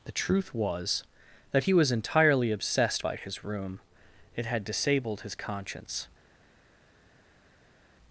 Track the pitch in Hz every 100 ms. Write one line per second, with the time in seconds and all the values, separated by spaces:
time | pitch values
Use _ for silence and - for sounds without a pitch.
0 | - - - 190 185 117 101 87 87 -
1 | - _ - - _ 135 190 185 139 117
2 | - 160 156 139 120 104 - - 117 -
3 | - - 98 - 104 104 95 95 _ _
4 | - - - - 117 117 104 104 143 139
5 | 120 104 101 - - 101 98 - - -
6 | - _ _ _ _ _ _ _ _ _
7 | _ _ _ _ _ _ _ _ _ _
8 | _